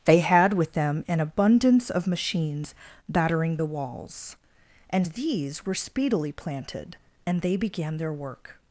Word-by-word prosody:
They 165 0 +9
had 175 +3 +6
with 165 -4 0
them 150 0 -1
an 170 -2 0
abundance 235 +10 +4
of 180 +1 -2
machines 160 -4 -2 0.3
battering 165 -1 +1
the 160 0 -1
walls, 145 -4 -9 0.5
and 185 -1 +1
these 170 - -4
were 190 -1 -2
speedily 220 - -1
planted, 145 +4 -10 0.3
and 175 0 -1
they 180 +2 0
began 170 -8 -4
their 160 -1 -4
work. 140 -3 -12
170 Hz, 145 wpm, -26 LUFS, 155-190 Hz, 0.5 s, They